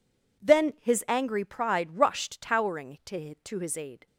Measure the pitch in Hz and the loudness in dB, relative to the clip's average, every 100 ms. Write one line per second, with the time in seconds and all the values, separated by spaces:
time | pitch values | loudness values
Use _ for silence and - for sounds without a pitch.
0 | _ _ _ _ 202 302 311 - - 233 | _ _ _ _ 6 6 6 -2 0 0
1 | - 247 262 214 196 - 233 185 165 165 | 0 -2 -2 -4 -6 -4 0 0 -2 2
2 | 285 - - - - 226 214 156 135 143 | 2 2 -10 -10 -2 0 0 -4 -10 -16
3 | - 190 151 151 - 202 170 156 143 120 | -10 -10 -10 -14 -10 -8 -6 -6 -10 -16
4 | - | -20